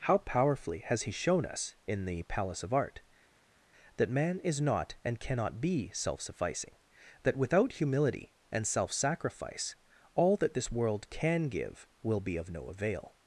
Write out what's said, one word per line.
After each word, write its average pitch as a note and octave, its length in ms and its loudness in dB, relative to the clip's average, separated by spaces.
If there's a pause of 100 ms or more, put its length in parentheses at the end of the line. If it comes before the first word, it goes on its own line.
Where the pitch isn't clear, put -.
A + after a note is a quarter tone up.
How F#3+ 120 6
powerfully B2+ 600 0
has - 240 -2
he G#2+ 80 -4
shown E3+ 340 2
us - 300 -8 (100)
in G2+ 200 -2
the" F2 220 -4
Palace F#2+ 360 -4
of G2+ 100 -2
Art" C3 280 0 (960)
that G#2+ 100 4
man D#3 320 0
is D3+ 220 0
not A2+ 320 0 (100)
and A#2+ 160 -2
cannot A2+ 400 -2
be C#3+ 300 0
self - 320 -4
sufficing: - 500 -4 (520)
that B2+ 120 2
without E3+ 360 4
humility C#3+ 600 0 (180)
and A2 160 0
self G2 240 0
sacrifice - 840 -4 (380)
all F#3 240 6
that - 160 2
this - 180 -2
world A2+ 380 0
can E3 400 0
give A#1+ 360 -6 (160)
will A2 180 2
be F#2+ 180 -2
of E2 120 -6
no C2+ 180 -8
avail. G2 460 -4 (120)